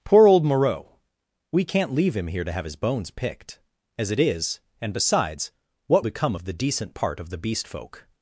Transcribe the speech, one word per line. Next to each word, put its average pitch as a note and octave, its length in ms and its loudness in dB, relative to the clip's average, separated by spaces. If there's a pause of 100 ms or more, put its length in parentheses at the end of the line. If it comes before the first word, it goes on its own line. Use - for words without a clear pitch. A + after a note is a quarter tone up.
Poor G#3+ 240 8
old F#3 160 8
Moreau! C3+ 540 0 (540)
We F3+ 120 2
can't F3 300 -2
leave D3+ 240 0
him F2 100 -2
here F2 160 -4
to E2+ 80 -4
have E2 140 -6
his D2+ 100 -10
bones A2+ 360 -4
picked. - 480 -10 (380)
As G#2 140 -4
it G#2+ 80 0
is, G#2 400 0 (220)
And G#2+ 120 -6
besides, F2 580 -2 (360)
what E3+ 180 2
become A2+ 360 -4
of E2+ 120 -6
the F#2 80 -8
decent B2 420 -6
part D#2+ 240 -4
of E2+ 120 -12
the F2+ 80 -8
Beast A2 280 -6
Folk?" - 400 -14 (140)